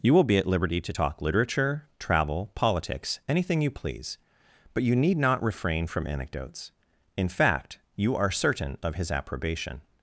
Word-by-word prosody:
You 120 +5 +6
will 185 - +10
be 100 - +4
at 95 - +2
liberty 90 -2 +1
to - - -7
talk - - -2
literature, 135 - +1
travel, 80 -4 0
politics, - - 0
anything 175 +2 +2
you 145 - +2
please, - - -7 0.6
but 115 - 0
you 120 0 +3
need 160 +9 +4
not 130 -4 +3
refrain 85 -7 -1
from - - -4
anecdotes. 65 -2 -8 0.5
In 95 -1 +1
fact 90 +1 +2 0.2
you 110 +6 +1
are 100 -4 +1
certain 70 -5 0
of - - -3
his - - -4
approbation. 80 -1 -4
100 Hz, 170 wpm, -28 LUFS, 85-135 Hz, 0.6 s, will